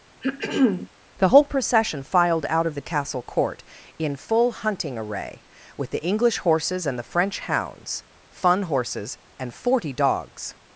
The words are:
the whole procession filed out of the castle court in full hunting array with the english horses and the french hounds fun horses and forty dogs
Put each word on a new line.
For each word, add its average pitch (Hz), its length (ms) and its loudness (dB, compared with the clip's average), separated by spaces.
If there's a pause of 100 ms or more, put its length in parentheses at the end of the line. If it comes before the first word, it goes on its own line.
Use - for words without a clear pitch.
(1200)
the 185 100 4
whole 277 160 10
procession 220 580 0
filed 170 440 2
out 165 200 0
of 151 80 -2
the 147 80 -6
castle 143 400 -4
court - 400 -2 (340)
in 143 200 -4
full 233 340 0
hunting 170 480 -4
array 101 480 -8 (280)
with 127 140 -6
the - 160 -6
english 214 340 2
horses 170 460 0
and 127 140 -2
the 120 40 -8
french 190 360 -2
hounds 87 640 -6 (260)
fun 190 340 2
horses 123 540 -4 (220)
and 123 160 -8
forty 233 400 -2
dogs 113 600 -2 (200)